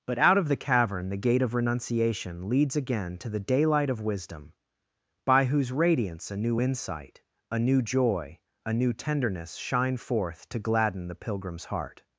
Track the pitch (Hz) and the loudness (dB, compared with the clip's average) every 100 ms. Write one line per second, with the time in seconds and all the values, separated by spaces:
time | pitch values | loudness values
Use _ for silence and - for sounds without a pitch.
0 | - 120 156 190 156 139 - 123 113 95 | -4 2 4 4 2 -2 2 4 4 0
1 | 92 98 120 127 123 120 120 120 - 117 | -4 0 2 2 2 0 0 -2 -2 0
2 | 117 104 92 85 92 131 147 151 131 113 | 0 0 -6 -6 0 2 2 0 -2 -2
3 | 90 87 117 104 101 131 156 151 143 113 | -2 -6 -6 -6 0 2 2 2 0 -2
4 | 107 101 - 78 73 _ _ _ _ _ | -2 -4 -6 -14 -14 _ _ _ _ _
5 | _ _ - 131 131 147 127 127 170 156 | _ _ 2 4 4 2 0 0 2 2
6 | 98 82 - 101 117 117 127 131 - 78 | 0 -4 -6 -2 0 2 0 -2 -6 -8
7 | 69 - _ _ _ 117 120 135 113 131 | -10 -20 _ _ _ 0 4 2 2 2
8 | 123 92 71 80 _ _ 110 113 127 117 | 2 2 -4 -14 _ _ -4 0 0 -2
9 | - 147 120 90 82 - - 127 127 127 | -2 0 0 -2 -8 -12 -2 0 0 -2
10 | - 113 90 82 - 117 107 113 107 92 | -2 -2 -2 -6 -8 -4 0 2 2 0
11 | 87 87 - 98 90 85 - 95 69 - | -8 -8 -6 -6 -6 -8 -6 -6 -6 -12
12 | _ | _